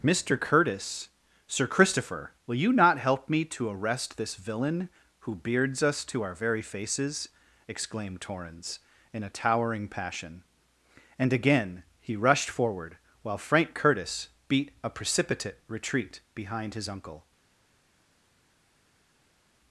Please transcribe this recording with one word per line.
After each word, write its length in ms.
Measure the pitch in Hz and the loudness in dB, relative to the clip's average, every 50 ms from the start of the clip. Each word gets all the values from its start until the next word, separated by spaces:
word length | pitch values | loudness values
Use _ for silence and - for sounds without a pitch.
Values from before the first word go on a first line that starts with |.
| - | 4
"Mister 320 | 143 180 - - - 151 | 4 2 2 2 0 0
Curtis, 760 | 120 - - 143 156 170 143 98 101 - - - - - - _ _ _ _ _ _ _ | 0 2 4 6 6 6 4 0 -4 -6 -10 -10 -10 -12 -14 _ _ _ _ _ _ _
Sir 200 | - - - 131 | -6 0 0 0
Christopher, 680 | 120 - - 190 190 - 131 - - 90 78 73 - _ _ _ | 2 8 6 6 6 6 -2 -2 -4 -10 -10 -10 -14 _ _ _
will 80 | - 120 | -4 0
you 180 | 127 160 233 | 2 2 4
not 260 | 262 226 170 170 156 131 | 6 8 8 8 6 4
help 300 | 117 131 135 131 - - | 4 2 2 2 2 0
me 160 | 156 156 160 | 0 0 0
to 240 | 160 - - 123 110 | -2 -4 -4 -4 -4
arrest 480 | 101 95 101 110 120 127 - - - | -2 -2 0 -2 0 -2 -4 -8 -6
this 180 | - 110 - - | -6 -6 -6 -6
villain 540 | - 92 117 110 110 131 147 165 175 185 175 _ _ _ _ _ _ | -10 -8 -6 -4 -2 -2 -2 -2 -2 -6 -8 _ _ _ _ _ _
who 160 | - 123 110 | -8 -8 -8
beards 460 | 85 - 117 120 123 131 135 131 131 | -6 -2 0 2 2 2 2 2 2
us 240 | 151 147 143 - - | 2 2 2 0 -8
to 160 | - - 120 | -4 -4 -4
our 120 | 107 92 87 | -4 -4 -4
very 280 | 80 113 117 113 110 | -2 0 0 0 0
faces?" 640 | 107 - - 123 104 - - - 139 143 151 - - - _ _ _ _ _ _ _ - | -2 -6 -8 -8 -4 -4 -2 -2 -2 -4 -4 -8 -10 -10 _ _ _ _ _ _ _ -12
exclaimed 540 | 104 - - - - 110 104 95 92 90 | -8 -8 -8 -6 -6 -8 -6 -6 -8 -10
Torrens, 580 | - - 98 90 87 82 82 85 87 - - - _ _ _ _ _ _ | -8 -8 -8 -8 -10 -12 -14 -14 -12 -12 -12 -12 _ _ _ _ _ _
in 100 | - 113 | -8 -8
a 80 | 104 98 | -8 -8
towering 600 | - - - 117 113 117 117 117 113 107 104 101 | -8 0 2 4 4 4 4 0 -2 -4 -6 -6
passion. 520 | - 104 92 87 - - - 80 82 90 - _ _ _ _ _ _ _ _ _ _ - - _ _ - | -6 -6 -6 -6 -6 -8 -12 -12 -14 -16 -20 _ _ _ _ _ _ _ _ _ _ -20 -20 _ _ 0
And 160 | 131 127 127 | 2 2 2
again 500 | 127 107 139 143 131 107 92 90 90 - _ _ _ | 4 4 4 4 4 2 -4 -10 -14 -16 _ _ _
he 160 | _ - 113 | _ -8 -4
rushed 320 | 101 107 131 143 - - - | 2 4 4 4 4 2 -4
forward, 480 | - - 123 117 101 90 82 82 80 - _ _ _ _ _ | -2 0 0 0 0 -4 -8 -12 -14 -20 _ _ _ _ _
while 120 | 113 101 | -6 -6
Frank 380 | 101 - - 147 160 165 - - | -6 0 4 4 4 4 2 -2
Curtis 540 | - - 147 135 101 85 - - - - - _ _ _ _ | 2 4 4 4 4 -2 -6 -8 -8 -10 -12 _ _ _ _
beat 220 | 139 135 143 143 _ _ - | 0 0 0 -2 _ _ -8
a 60 | 117 | -8
precipitate 680 | - - 110 - - - - - 127 - - 101 - _ _ | -8 -6 -4 0 0 0 0 0 -2 -4 -4 -10 -10 _ _
retreat 540 | - 110 110 - - - 131 101 90 - - _ _ _ | -10 -10 -8 -6 -2 -2 -2 -2 -2 -12 -20 _ _ _
behind 400 | 113 104 98 113 113 107 104 101 | -10 -8 -6 -6 -6 -6 -6 -8
his 120 | 113 101 101 | -8 -8 -8
uncle. 380 | 98 95 - 87 78 78 _ _ _ _ _ _ _ _ _ _ _ _ _ _ _ _ _ _ _ _ _ _ _ _ _ _ _ _ _ _ _ _ _ _ _ _ _ _ _ _ _ _ _ _ _ _ _ _ _ _ | -10 -10 -12 -14 -16 -16 _ _ _ _ _ _ _ _ _ _ _ _ _ _ _ _ _ _ _ _ _ _ _ _ _ _ _ _ _ _ _ _ _ _ _ _ _ _ _ _ _ _ _ _ _ _ _ _ _ _